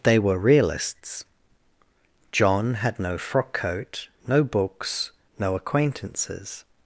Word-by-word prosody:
They 115 -1 +7
were 100 -3 +3
realists. 135 +10 +2 1.1
John 100 +6 +3
had 115 +1 -2
no 90 -2 -3
frock - - -2
coat, - - -5 0.2
no 140 +4 +5
books, 95 -7 -2 0.3
no 95 -1 -1
acquaintances. 145 +8 -3
110 Hz, 105 wpm, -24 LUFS, 95-125 Hz, 1.1 s, They